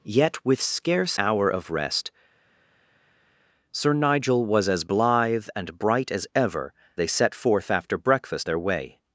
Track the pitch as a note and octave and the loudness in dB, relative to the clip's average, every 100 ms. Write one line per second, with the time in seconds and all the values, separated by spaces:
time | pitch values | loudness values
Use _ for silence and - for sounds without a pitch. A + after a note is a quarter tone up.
0 | - G#2+ D#3 - C3 C3 - - - F3+ | 0 2 2 0 0 0 0 -4 -2 -2
1 | F#3 - G2+ G#2+ G2+ F#2+ E2 D#2 C#2+ - | 0 0 0 2 2 0 -4 -4 -2 -6
2 | - _ _ _ _ _ _ _ _ _ | -8 _ _ _ _ _ _ _ _ _
3 | _ _ _ _ _ _ _ - D3 D3 | _ _ _ _ _ _ _ -2 0 2
4 | D3 C#3+ C3 B2 A2+ G#2+ F#2+ F#2 E2+ G2 | 2 2 2 2 4 2 2 0 0 2
5 | A#2+ A#2+ A#2 A2+ G#2 - F2 E2+ G#2 A#2+ | 4 2 2 -2 -4 -10 -10 -2 0 0
6 | C3 G2 - C3+ A#2 D#2+ C2+ _ _ - | 0 -6 -2 0 0 -2 -8 _ _ -4
7 | E2 - A#2 - B2+ G#2 - F#2+ - F#2 | -4 2 0 2 2 2 2 -4 -2 -4
8 | - C3 - D2+ F2 E2 F#2 F2 B1+ _ | 0 0 -2 -8 -4 -4 -2 -4 -6 _
9 | _ | _